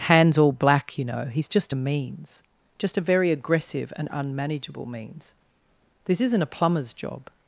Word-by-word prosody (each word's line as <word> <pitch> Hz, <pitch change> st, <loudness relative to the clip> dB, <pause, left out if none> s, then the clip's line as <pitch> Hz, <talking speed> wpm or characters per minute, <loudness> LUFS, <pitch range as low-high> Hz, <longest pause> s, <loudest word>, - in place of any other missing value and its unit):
Hands 165 Hz, -1 st, +7 dB
all 150 Hz, -1 st, +6 dB
black, 140 Hz, +2 st, +2 dB
you 140 Hz, -, -3 dB
know. 120 Hz, +3 st, -6 dB
He's 155 Hz, +3 st, -2 dB
just 205 Hz, -10 st, +1 dB
a -, -, -1 dB
means. 135 Hz, 0 st, -5 dB, 0.3 s
Just 200 Hz, 0 st, -2 dB
a -, -, +2 dB
very 185 Hz, -1 st, +3 dB
aggressive 160 Hz, +2 st, -2 dB
and 150 Hz, -, -5 dB
unmanageable 140 Hz, 0 st, -6 dB
means. 115 Hz, -2 st, -13 dB, 0.7 s
This 185 Hz, +4 st, +1 dB
isn't 240 Hz, -8 st, +2 dB
a -, -, -1 dB
plumber's 165 Hz, -6 st, -1 dB
job..." -, -, -11 dB
150 Hz, 170 wpm, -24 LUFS, 140-170 Hz, 0.7 s, Hands